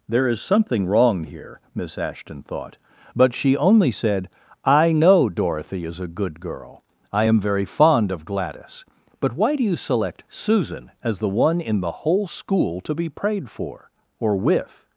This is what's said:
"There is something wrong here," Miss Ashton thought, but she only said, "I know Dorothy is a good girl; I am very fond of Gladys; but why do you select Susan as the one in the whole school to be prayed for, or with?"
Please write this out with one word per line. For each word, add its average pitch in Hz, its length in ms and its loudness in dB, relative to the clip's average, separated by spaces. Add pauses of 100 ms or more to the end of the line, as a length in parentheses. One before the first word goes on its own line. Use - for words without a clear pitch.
"There 127 180 2
is 120 140 -2
something 131 460 2
wrong 101 380 4
here," 78 360 -16 (140)
Miss 90 200 -6
Ashton 78 460 -8
thought, 69 360 -10 (360)
but 127 200 4
she 135 240 2
only 175 340 4
said, 98 380 -2 (340)
"I 156 300 4
know 160 340 6
Dorothy 87 560 -4
is 82 160 -8
a 90 80 -6
good 85 320 -6
girl; 69 440 -12 (280)
I 107 140 0
am 110 160 4
very 101 260 0
fond 127 460 2
of 80 140 -6
Gladys; 95 600 -8 (340)
but 120 140 0
why 233 220 0
do 269 80 -2
you 190 140 0
select 107 520 -2
Susan 104 600 -2 (120)
as 110 140 0
the 101 120 0
one 147 300 2
in 107 220 0
the 85 240 -6
whole 185 220 2
school 104 540 -2
to 156 120 -6
be 160 160 -4
prayed 202 400 -4
for, 73 400 -10 (300)
or 107 160 0
with?" 123 500 -2 (100)